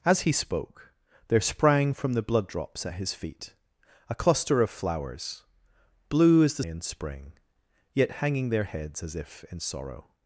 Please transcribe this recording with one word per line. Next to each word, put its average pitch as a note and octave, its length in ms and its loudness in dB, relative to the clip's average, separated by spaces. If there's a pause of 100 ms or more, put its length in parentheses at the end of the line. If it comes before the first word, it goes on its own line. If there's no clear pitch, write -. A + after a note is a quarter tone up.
As F#3 180 4
he E3 100 2
spoke, - 600 -4 (360)
there A2+ 140 4
sprang C#3+ 520 2
from C3 200 -4
the A2+ 100 0
blood G#2+ 240 0
drops - 400 -8
at E2 80 -6
his F#2 180 -6
feet - 400 -12 (560)
a A#2+ 60 -4
cluster D3 460 2
of A2 80 4
flowers, D#2 720 -6 (680)
blue E3 340 8
as D3 120 2
the - 80 -4
in E2 180 -8
spring, C#2 500 -10 (640)
yet - 280 0
hanging C3+ 280 -2
their A2 140 0
heads D#2 420 -8
as E2 120 -8
if - 360 -10
in F2 80 -10
sorrow. C2+ 520 -10 (140)